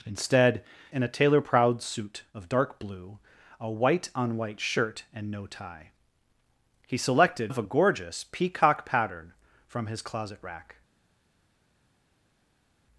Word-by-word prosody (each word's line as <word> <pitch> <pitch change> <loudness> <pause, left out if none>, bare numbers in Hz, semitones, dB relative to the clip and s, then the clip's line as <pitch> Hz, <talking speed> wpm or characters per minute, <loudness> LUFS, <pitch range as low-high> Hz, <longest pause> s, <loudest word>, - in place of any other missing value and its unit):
Instead, 120 +2 +3 0.3
in 130 -3 -2
a 120 - -1
tailor 145 +3 +5
proud 120 -2 +3
suit 110 -4 -8
of 100 -6 -15
dark 130 +2 0
blue, 100 -1 -14 0.4
a 110 - -8
white 130 +11 +1
on 120 -3 -2
white 105 -2 -6
shirt 110 0 -1
and 105 -2 -9
no 100 -1 -10
tie. 90 -6 -15 1.0
He - - -3
selected - - +3
of - - -7
a - - -1
gorgeous - - +1
peacock 170 -4 +2
pattern 85 -6 -2 0.3
from 120 -2 -7
his 110 0 -8
closet 110 -3 -8
rack. - - -14
110 Hz, 130 wpm, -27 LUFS, 105-125 Hz, 1.0 s, tailor